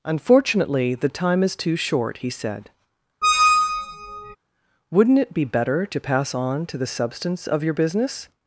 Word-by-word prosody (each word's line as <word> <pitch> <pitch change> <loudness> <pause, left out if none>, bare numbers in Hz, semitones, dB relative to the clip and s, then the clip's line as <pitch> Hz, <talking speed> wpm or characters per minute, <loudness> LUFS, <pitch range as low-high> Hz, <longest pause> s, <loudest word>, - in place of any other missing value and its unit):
"Unfortunately 160 - +2
the 145 +3 -2
time 180 +5 0
is 190 - -1
too 165 -3 -2
short," 120 -8 -2
he 125 - -6
said. 105 -5 -8 2.2
"Wouldn't 230 +10 +5
it 265 - -4
be 160 - 0
better 130 - -1
to 155 -8 -6
pass 135 0 -2
on 130 +5 -3
to 155 -3 -9
the 130 - -3
substance 175 +10 -5
of 155 0 -2
your 160 0 -1
business? 200 - -2
155 Hz, 150 wpm, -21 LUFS, 130-180 Hz, 2.2 s, Wouldn't